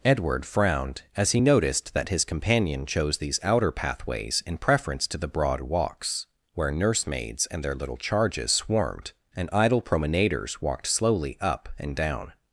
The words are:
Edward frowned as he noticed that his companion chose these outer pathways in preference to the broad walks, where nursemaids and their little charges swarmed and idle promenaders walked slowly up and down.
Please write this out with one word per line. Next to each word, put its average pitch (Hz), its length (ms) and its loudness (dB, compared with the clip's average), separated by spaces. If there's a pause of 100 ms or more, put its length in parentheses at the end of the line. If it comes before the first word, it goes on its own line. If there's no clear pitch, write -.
Edward 80 420 2
frowned 71 580 0 (120)
as 101 160 2
he 120 100 4
noticed 120 540 4
that - 160 -2
his 90 140 0
companion 80 640 0
chose 76 320 0
these 73 260 -4
outer 104 280 2
pathways - 760 -4
in 82 100 -4
preference 98 520 0
to - 80 -6
the 78 100 -4
broad 71 340 0
walks, - 680 -4 (260)
where 76 180 0
nursemaids 73 760 -2
and 73 180 -6
their 69 100 -2
little 65 220 -6
charges 104 540 0
swarmed 85 600 0 (240)
and 90 160 -4
idle 113 300 4
promenaders 78 800 0
walked 69 260 -2
slowly 95 540 0
up - 360 -2
and 71 180 -6
down. 76 380 -2 (200)